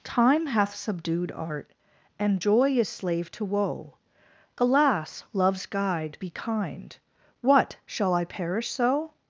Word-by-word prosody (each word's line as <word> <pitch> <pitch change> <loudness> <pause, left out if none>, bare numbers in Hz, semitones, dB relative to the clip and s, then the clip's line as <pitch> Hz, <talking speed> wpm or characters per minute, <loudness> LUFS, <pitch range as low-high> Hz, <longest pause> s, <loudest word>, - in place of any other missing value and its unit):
Time 270 +7 +3
hath 205 -6 +1
subdued 175 -4 -3
art, 155 -3 -7 0.4
and 205 -2 +1
joy 220 +9 +4
is 235 -5 +2
slave 170 -2 -4
to 225 - -7
woe: 205 0 -3 0.6
Alas, 245 - +2
Love's 190 -1 +1
guide, 180 -6 -2
be 185 - -7
kind! 220 +4 -5 0.4
what, 270 +1 +5
shall 190 -4 0
I 175 0 +2
perish 185 +6 -3
so? 280 +5 0
205 Hz, 130 wpm, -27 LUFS, 175-245 Hz, 0.6 s, what